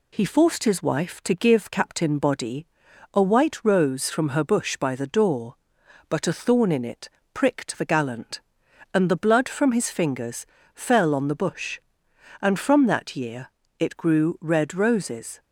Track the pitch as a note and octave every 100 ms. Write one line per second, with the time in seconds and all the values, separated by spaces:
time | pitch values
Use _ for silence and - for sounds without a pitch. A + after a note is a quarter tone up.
0 | _ - F#3+ D4 E4 - A3+ F#3 C#3+ C3
1 | F3 - - - A#3 A3+ - - - -
2 | D#3+ D3 D3 C#3 A#2 C3 - _ _ -
3 | - G3+ F#3+ A3+ D#4 - G#3+ G3 C#3+ C3
4 | - - D#3 C#3+ D3 G3+ - - C3+ B2+
5 | C#3+ A3 G#3 C3 A#2 - _ _ _ -
6 | _ D3+ - D#3 - B3 G#3 C#3+ A#2 A#2+
7 | - _ _ - C4+ - - - D#3 D#3
8 | C#3+ A#2 - - _ _ _ _ - F#3+
9 | F3+ F3+ G#3+ A3+ B3+ - C#4+ A#3 - -
10 | D#3+ B2+ A#2+ - - _ _ - - A#3+
11 | E3 C#3+ C#3+ D3 - - - - _ _
12 | _ _ - - G3 G3 - D4 B3 C#3+
13 | - D3+ A#2+ A#2+ C3 _ _ _ D#3+ -
14 | E3+ D#3 D#3 - D#3+ D#3+ D3+ F3+ G#3+ A3+
15 | - A#2 - - _